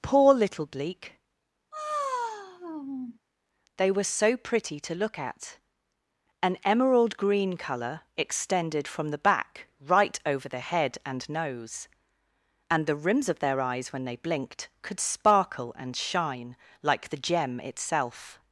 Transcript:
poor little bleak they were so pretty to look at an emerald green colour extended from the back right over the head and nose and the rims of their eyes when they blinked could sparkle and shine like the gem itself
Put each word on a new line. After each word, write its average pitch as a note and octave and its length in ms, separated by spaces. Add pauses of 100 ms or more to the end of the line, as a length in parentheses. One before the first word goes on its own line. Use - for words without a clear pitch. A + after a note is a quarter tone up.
poor C#4 320
little G3+ 320
bleak D3 540 (2500)
they F#3+ 120
were G3 180
so A3+ 300
pretty G#3 440
to E3 160
look G#3+ 200
at - 420 (840)
an F#3 220
emerald A#3 520
green G3 400
colour B2+ 440 (160)
extended D#3+ 720
from D3+ 220
the D3 140
back - 420 (140)
right F3+ 460
over C#3 220
the B2+ 100
head D3 460
and C3 240
nose C#3 580 (840)
and D#3+ 160
the D3 140
rims G#3 300
of D#3+ 100
their C3+ 220
eyes B2+ 320
when C3 100
they B2 140
blinked - 540 (120)
could - 160
sparkle F#3+ 760
and B2+ 200
shine B2+ 600 (260)
like - 280
the - 120
gem C#3+ 380
itself - 800 (100)